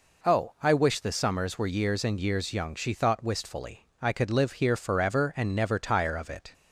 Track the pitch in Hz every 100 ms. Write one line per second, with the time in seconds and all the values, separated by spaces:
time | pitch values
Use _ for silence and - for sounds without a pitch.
0 | _ _ 175 143 - _ 147 151 143 -
1 | 104 - 110 92 92 - 101 98 104 104
2 | 117 101 98 98 90 104 80 80 123 110
3 | 120 110 113 - - - 65 113 _ _
4 | 120 - 113 127 139 - 127 117 - 92
5 | 95 131 143 143 107 98 110 107 - 104
6 | 82 80 82 80 - - _